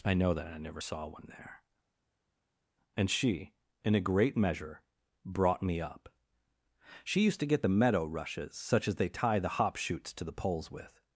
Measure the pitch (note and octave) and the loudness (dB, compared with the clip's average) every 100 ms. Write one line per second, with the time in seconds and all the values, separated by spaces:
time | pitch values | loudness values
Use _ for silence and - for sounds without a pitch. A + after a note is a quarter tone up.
0 | - F#2 F#2 E2 D#2+ D#2+ D#2 D#2+ - D#2 | 2 4 4 2 -4 -10 -10 -10 -8 -8
1 | D2+ - - - - - _ _ _ _ | -8 -12 -18 -18 -20 -20 _ _ _ _
2 | _ _ _ _ _ _ _ _ _ - | _ _ _ _ _ _ _ _ _ -2
3 | G2 - C3 E2+ - _ _ _ G#2+ G#2 | 0 2 0 0 -6 _ _ _ 2 2
4 | F#2 F#2+ B2+ A#2+ F#2+ E2 E2 D#2 _ _ | 4 4 4 4 0 0 -8 -14 _ _
5 | _ _ F#2 F#2 F#2 F2+ F#2 E2+ D#2 - | _ _ -8 2 2 2 -2 -2 -6 -10
6 | - _ _ _ _ _ _ _ - - | -20 _ _ _ _ _ _ _ -20 -16
7 | - F#3+ G#3+ - D3 D3 F#2+ G2 B2 G2 | -2 2 2 2 0 2 4 4 4 4
8 | D#2+ D#2+ D2+ - D2+ - - A2+ - G2 | 0 -4 -6 -8 -10 -10 0 2 2 0
9 | F2+ - A#2+ G#2+ F2 - G#2 - - E2 | -2 0 0 2 0 0 -2 -2 -6 -6
10 | - - E2 - G2 E2 D2+ - - _ | -8 -10 -10 -4 -4 -4 -6 -14 -16 _
11 | _ | _